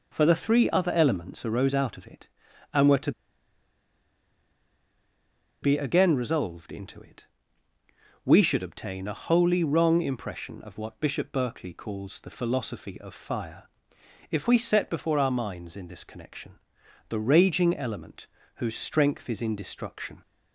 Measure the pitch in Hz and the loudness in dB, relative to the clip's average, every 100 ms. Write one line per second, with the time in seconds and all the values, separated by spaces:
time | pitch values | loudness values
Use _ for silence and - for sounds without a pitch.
0 | _ - 156 165 - 233 233 190 180 170 | _ 2 4 4 4 4 4 2 0 4
1 | 147 92 87 - 117 117 135 135 131 - | 4 2 -6 -6 -2 0 2 2 -2 -6
2 | - - - _ _ - - 143 143 139 | -16 -20 -20 _ _ -20 -4 4 6 4
3 | - - _ _ _ _ _ _ _ _ | 2 -8 _ _ _ _ _ _ _ _
4 | _ _ _ _ _ _ _ _ _ _ | _ _ _ _ _ _ _ _ _ _
5 | _ _ _ _ _ _ 143 143 135 170 | _ _ _ _ _ _ 0 0 2 4
6 | 190 135 120 156 98 85 - 82 98 - | 4 2 0 0 -2 -6 -12 -12 -12 -14
7 | - - _ _ _ _ _ _ _ _ | -18 -20 _ _ _ _ _ _ _ _
8 | _ _ - 175 180 123 90 - 107 95 | _ _ 6 6 6 0 -4 -8 -8 -6
9 | 95 101 - 170 175 180 156 156 165 170 | -8 -10 0 2 4 2 2 2 4 2
10 | 143 131 - 87 - 95 104 104 110 _ | 0 -4 -8 -10 -12 -12 -12 -10 -10 _
11 | 147 - - 139 127 - 92 - - 98 | -2 -2 -4 -2 -2 -4 -12 -10 -8 -8
12 | 98 - 107 - 117 127 - 113 - 95 | -8 -10 -12 -6 -2 -2 -2 -8 -10 -12
13 | 101 - - 120 85 85 - _ _ _ | -14 -16 -8 -6 -6 -14 -20 _ _ _
14 | _ - - 151 - 240 - 208 - 160 | _ -20 -6 -4 2 2 4 0 0 -4
15 | - 147 135 127 110 90 85 101 90 90 | 0 2 2 0 -2 -6 -10 -10 -10 -12
16 | - 92 78 - 98 95 _ _ _ - | -12 -14 -16 -16 -18 -20 _ _ _ -20
17 | _ 110 110 156 190 170 170 - 127 101 | _ -2 6 6 6 4 0 0 -4 -6
18 | 87 - - _ _ - 120 - - - | -10 -18 -20 _ _ -6 -4 -4 -2 2
19 | 143 139 - 107 113 104 95 - - - | 2 0 -6 -4 -2 -4 -6 -8 -10 -10
20 | - 87 _ _ _ | -12 -12 _ _ _